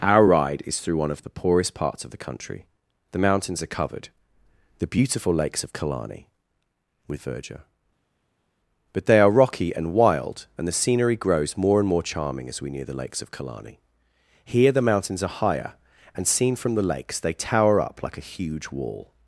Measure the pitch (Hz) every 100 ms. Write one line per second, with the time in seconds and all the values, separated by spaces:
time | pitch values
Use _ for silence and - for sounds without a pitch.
0 | 98 107 104 82 69 73 - - - 82
1 | 73 71 - - 92 87 92 - 76 -
2 | - - - 62 - 50 - _ _ _
3 | _ 90 98 98 - 87 80 - 73 -
4 | - _ _ _ _ _ _ _ 85 95
5 | 131 - 92 82 76 - - - 78 65
6 | 55 50 - _ _ _ _ _ _ _
7 | - 73 67 60 - - _ _ _ _
8 | _ _ _ _ _ _ _ _ _ 95
9 | - 110 101 113 131 - 85 - 82 95
10 | 113 76 - - - - 85 - - 123
11 | 120 117 95 80 73 - 95 101 101 87
12 | 80 82 73 65 62 - 69 69 67 67
13 | 64 - - - 65 55 53 - _ _
14 | _ _ _ _ - 120 135 135 120 101
15 | - 92 92 - 104 73 - - _ _
16 | - - 92 - 127 123 123 110 95 67
17 | - - 82 82 - 113 107 104 62 -
18 | 64 - - - 82 78 - 67 62 50
19 | - _